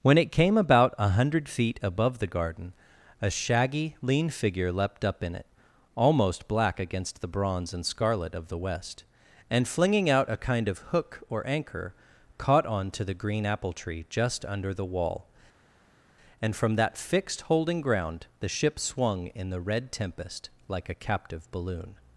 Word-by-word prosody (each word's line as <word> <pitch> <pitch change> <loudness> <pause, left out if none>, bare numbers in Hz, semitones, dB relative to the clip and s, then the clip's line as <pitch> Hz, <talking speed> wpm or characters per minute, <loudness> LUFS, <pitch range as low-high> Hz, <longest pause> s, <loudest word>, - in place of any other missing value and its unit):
When 140 +3 +9
it 170 - +5
came 180 +7 +6
about 130 - +7
a 105 -1 +3
hundred 140 - +3
feet 120 -5 -1
above 110 +6 +1
the 105 - -2
garden, 85 0 -5 0.5
a - - +1
shaggy, 135 +6 +1
lean 140 +6 +2
figure 95 -8 -1
leapt 100 +3 -2
up 95 -3 -2
in 85 0 -5
it, - - -11 0.5
almost 120 - +4
black 105 -3 +1
against 95 0 -5
the - - -5
bronze 90 -1 -2
and 90 -3 -7
scarlet 110 -1 0
of 80 0 -8
the 85 - -7
west, 90 -1 -6 0.4
and, 120 +1 +2
flinging 185 +1 +4
out 135 -1 +6
a 110 - -2
kind 115 -5 0
of 95 - -4
hook 170 -2 -1
or 110 0 -4
anchor, 140 0 -4 0.4
caught 145 +4 +5
on 100 -3 -3
to 110 -1 -4
the 95 -1 -4
green 105 +3 -3
apple 100 -3 -2
tree 80 -1 -9
just 120 +5 -1
under 95 -1 -4
the 95 +1 -5
wall; 90 -3 -3 1.1
and 110 -1 0
from 110 +2 +1
that 110 0 +2
fixed 185 +1 -1
holding 160 +1 +2
ground 95 - -1
the - - -3
ship 150 -1 +1
swung 105 -9 -1
in 95 0 -9
the 90 -1 -5
red 110 +7 -2
tempest 95 -9 -7 0.2
like - - -6
a - - -9
captive 80 0 -5
balloon. 90 -1 -8
105 Hz, 175 wpm, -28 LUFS, 90-130 Hz, 1.1 s, When